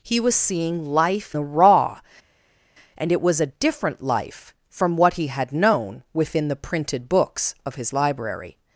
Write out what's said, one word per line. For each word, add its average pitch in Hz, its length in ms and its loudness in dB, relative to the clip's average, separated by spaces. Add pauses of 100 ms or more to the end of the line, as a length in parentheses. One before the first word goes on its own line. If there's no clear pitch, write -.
He 233 180 -2
was 233 160 0
seeing 165 500 -2
life 165 500 -2
the 151 120 -4
raw, 147 560 4 (960)
and 165 140 -2
it 175 100 0
was 165 180 2
a 147 80 2
different 196 560 -4
life 123 520 -4 (140)
from 175 280 -2
what 170 180 4
he 160 140 -4
had 131 240 -4
known 135 520 0 (100)
within 156 340 -2
the 139 80 -2
printed 139 520 -6
books - 460 0 (120)
of 131 100 -8
his 123 160 -8
library. 117 680 -4 (180)